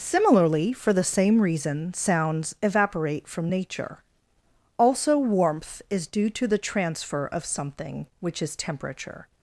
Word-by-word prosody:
Similarly 190 Hz, -, +4 dB
for 230 Hz, -4 st, +1 dB
the 185 Hz, -2 st, +2 dB
same 205 Hz, +4 st, +4 dB
reason 160 Hz, -3 st, -1 dB
sounds 160 Hz, -4 st, 0 dB
evaporate 195 Hz, -8 st, +1 dB
from 170 Hz, 0 st, -5 dB
nature. 185 Hz, 0 st, -5 dB, 0.8 s
Also 255 Hz, +5 st, +4 dB
warmth 185 Hz, -, 0 dB
is 190 Hz, -6 st, -3 dB
due 210 Hz, +4 st, 0 dB
to 245 Hz, +3 st, -2 dB
the 210 Hz, -2 st, +2 dB
transfer 165 Hz, -8 st, -3 dB
of 170 Hz, -, -6 dB
something 140 Hz, +1 st, -6 dB
which 170 Hz, -2 st, -5 dB
is 155 Hz, -2 st, -4 dB
temperature. 135 Hz, -4 st, -8 dB
180 Hz, 135 wpm, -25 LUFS, 160-210 Hz, 0.8 s, Similarly